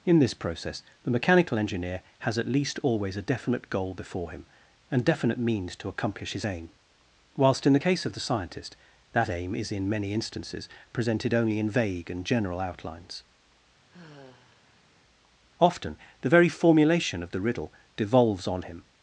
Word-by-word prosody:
In 170 -3 +6
this 130 -6 +4
process 85 -1 -7 0.2
the - - -2
mechanical 150 +1 +4
engineer 90 -3 -4 0.2
has 115 -2 -3
at 115 - -1
least 140 +3 0
always 100 -4 -1
a 100 - -8
definite 125 -2 -2
goal 95 -1 -3
before 85 -2 -9
him - - -14 0.4
and 125 - 0
definite 130 -8 +2
means 110 -7 -2
to - - -9
accomplish - - -5
his - - -6
aim, 85 -3 -6 0.7
whilst 135 0 +4
in 140 - +7
the 140 - +6
case 180 +3 +1
of - - -4
the - - -9
scientist - - -5 0.4
that 115 -1 +2
aim 90 +2 -5
is 110 -2 -5
in 100 -2 -3
many 100 -1 -2
instances 110 +1 -6 0.2
presented 120 0 -1
only 110 -2 +2
in 110 0 -1
vague 95 -7 -1
and 90 +1 -8
general 95 -6 -1
outlines. 85 -1 -9 2.4
Often 75 - +3 0.2
the - - -2
very 170 0 +9
formulation 160 - +4
of 85 - -14
the 95 - -4
riddle 120 +4 -3 0.2
devolves 110 -3 +3
on 90 -1 -3
him. 85 0 -15
110 Hz, 165 wpm, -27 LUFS, 95-125 Hz, 2.4 s, very